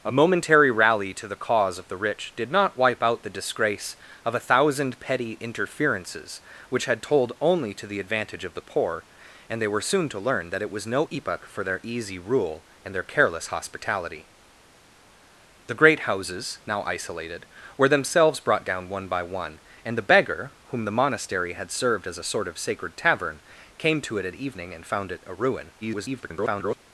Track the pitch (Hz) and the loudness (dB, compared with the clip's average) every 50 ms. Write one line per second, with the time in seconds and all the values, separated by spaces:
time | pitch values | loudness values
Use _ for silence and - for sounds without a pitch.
0 | _ 107 117 135 151 180 185 175 165 - 156 151 147 135 117 107 110 110 113 104 | _ 2 6 6 6 6 6 2 4 6 8 8 8 8 8 6 6 6 6 4
1 | 101 95 95 - - 101 98 - - - 117 110 101 95 90 92 90 - 98 90 | 0 -4 -6 -10 -8 -10 -8 -8 0 2 4 4 4 2 0 -6 -8 -10 -6 -2
2 | 110 104 101 - - - - - 113 117 - - 196 98 - 127 127 127 120 - | -2 -2 -2 -4 -8 -10 -6 -6 -4 0 2 2 2 2 2 4 4 4 4 4
3 | 117 117 117 - - 107 90 95 - - - - 113 107 101 95 - - - - | 0 0 0 0 -4 -10 -10 -8 -8 -8 -2 0 0 0 0 -2 -8 -12 -12 -14
4 | - - - - - 117 113 113 - - 127 127 147 156 135 139 143 131 120 - | -20 -20 -20 -6 -6 -4 -4 -4 2 4 4 6 6 4 2 0 -2 -4 -4 -8
5 | - - 131 127 123 113 107 - 110 117 107 - 101 - - - 151 143 113 95 | -6 -4 -4 -4 -4 -6 -8 -8 -10 -10 -4 -6 -6 -6 -2 -2 0 0 0 -2
6 | 87 - - 80 78 - - - - - - - - - 127 123 - 131 120 107 | -4 -10 -12 -12 -12 -14 -16 -16 -16 -20 -20 -20 -10 -4 -2 -2 0 0 -2 -2
7 | - - 147 143 123 120 120 - 139 165 185 175 131 104 95 - - 104 104 98 | 0 2 4 4 4 2 -2 0 2 2 2 2 0 -4 -6 -10 -10 -6 -6 -6
8 | 92 92 110 110 104 - - 85 90 87 78 82 - - - 151 117 87 82 85 | -4 -2 -2 -2 -2 -4 -8 -10 -10 -8 -10 -10 -12 -2 0 0 0 0 -2 -6
9 | - _ - - - - - - - - 113 113 110 104 101 107 - - - 196 | -10 _ -20 -20 -20 -20 -20 -20 -10 -8 -4 -2 -2 0 0 -2 0 0 0 0
10 | 170 131 - 101 98 127 135 98 85 85 95 95 104 87 92 104 98 113 120 139 | 0 -2 -4 -4 -2 0 0 0 -2 -4 -6 -6 -4 -4 -6 -8 -6 -2 0 0
11 | 165 - 135 139 - 95 87 - - - - - 98 95 92 92 - 113 117 120 | 0 -2 -4 -6 -4 -4 -6 -6 -8 -12 -8 -6 -4 -4 -4 -4 -4 -6 -6 -6
12 | 113 98 92 90 87 101 127 131 95 80 78 78 - - - - - 98 95 92 | -6 -8 -10 -12 -4 0 0 0 0 0 -4 -10 -14 -20 -20 -16 -14 -6 -6 -6
13 | 87 - - 151 143 101 85 80 - - 90 82 - - - - - - 107 98 | -6 -2 2 4 4 4 2 -4 -6 -6 -6 -6 -6 -8 -12 -8 -4 -4 -4 -2
14 | 85 80 80 78 - - _ _ _ _ _ _ _ _ _ - _ _ _ _ | -4 -6 -10 -12 -18 -20 _ _ _ _ _ _ _ _ _ -20 _ _ _ _
15 | _ _ _ _ - _ - - - _ - - - - 120 104 151 156 156 143 | _ _ _ _ -20 _ -20 -20 -20 _ -20 -20 -12 -12 2 6 8 8 8 6
16 | - - 104 98 95 90 90 92 - - - - - 110 107 101 - - 90 85 | 0 -2 -2 -2 -2 -6 -8 -8 -8 -10 -10 -12 -6 -4 -4 -2 -2 -2 -4 -4
17 | - - 87 82 82 82 85 82 - - - - - - - - 135 139 147 143 | -6 -8 -8 -8 -8 -10 -10 -12 -14 -18 -20 -20 -20 -16 2 4 6 6 6 4
18 | 131 - - 175 160 160 139 - - - 107 98 - 101 92 92 92 90 98 98 | 2 2 4 6 6 6 4 2 2 2 2 2 2 -4 -4 -4 -4 -6 -6 -6
19 | 95 92 90 90 87 87 95 92 85 78 78 - - - - - - 117 117 113 | -4 -2 -2 -2 -2 -4 -6 -6 -6 -8 -10 -16 -20 -20 -20 -12 -8 -4 -4 -4
20 | 98 - 175 202 156 - 82 80 104 139 - - - - - 120 110 107 104 120 | 4 6 6 6 6 4 -4 -6 -6 -10 -12 -18 -12 -8 -6 -4 -4 0 2 2
21 | 135 143 120 101 - - 101 92 90 87 85 90 98 87 - - 131 123 113 98 | 2 2 0 -4 -6 -4 -2 -2 -2 -4 -6 -10 -10 -8 -6 -2 0 0 0 0
22 | - 92 85 85 80 - - 117 98 90 82 - - - 107 - - 85 - - | -4 -8 -10 -8 -8 -6 -4 -4 -4 -6 -8 -8 -6 -6 -6 -6 -8 -12 -12 0
23 | - 170 156 104 90 80 76 76 - - - - - - - - - 160 156 151 | 2 2 2 2 -2 -8 -8 -10 -18 -20 -20 -20 -20 -20 -14 -2 0 2 2 2
24 | 143 - 110 101 92 92 90 98 131 139 120 92 87 92 87 80 85 - - 101 | -2 -4 -4 -4 -4 -4 -6 -6 -8 -8 -8 -10 -12 -12 -12 -14 -6 -4 -4 -4
25 | 98 90 90 - - - 92 87 117 131 113 78 71 82 - _ 110 110 107 104 | -4 -6 -8 -10 -10 -14 -6 -2 -2 -2 -2 -2 -8 -14 -14 _ -6 -6 -6 -6
26 | 101 131 135 123 - - 85 - 104 110 104 101 95 101 110 _ _ _ | -6 -8 -8 -8 -10 -10 -6 -4 -2 -2 -2 -2 -2 -4 -4 _ _ _